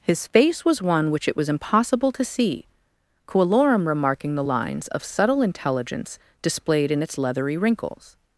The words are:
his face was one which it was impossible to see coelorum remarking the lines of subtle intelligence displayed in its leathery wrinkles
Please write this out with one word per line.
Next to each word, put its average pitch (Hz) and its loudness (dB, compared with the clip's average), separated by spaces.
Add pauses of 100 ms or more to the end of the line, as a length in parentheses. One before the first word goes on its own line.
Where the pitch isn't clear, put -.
his - -2
face 302 4
was 320 2
one 160 2
which 151 -2
it - -2
was 151 -2
impossible 233 0
to 262 -4
see - -2 (640)
coelorum 202 4
remarking 147 0
the 143 -2
lines 135 -4
of - -6
subtle 262 0
intelligence - -4 (220)
displayed 151 0
in 147 0
its - -6
leathery 135 -2
wrinkles - -4 (220)